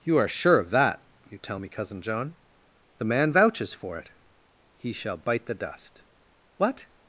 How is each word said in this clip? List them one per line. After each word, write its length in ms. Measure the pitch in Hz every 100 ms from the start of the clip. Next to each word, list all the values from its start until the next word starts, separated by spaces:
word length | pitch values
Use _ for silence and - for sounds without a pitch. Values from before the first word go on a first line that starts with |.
"You 140 | 165 156
are 100 | 101
sure 320 | - 175 147
of 120 | 85
that 320 | 117 131 82 _ _ _
you 60 | 101
tell 220 | - 98
me, 100 | 95
Cousin 340 | - 104 98
John?" 320 | 107 110 139 170 _ _ _ _ _ _
"The 60 |
man 280 | 110 123 151
vouches 400 | 170 220 - 104
for 260 | - 95 82
it!" 140 | - - _ _ _ _ _ _
"He 160 | 123
shall 240 | 107 110 90
bite 300 | - 117 -
the 80 |
dust!" 480 | 104 85 - - - _ _ _ _ _ _
"What?" 300 | 208 262 - _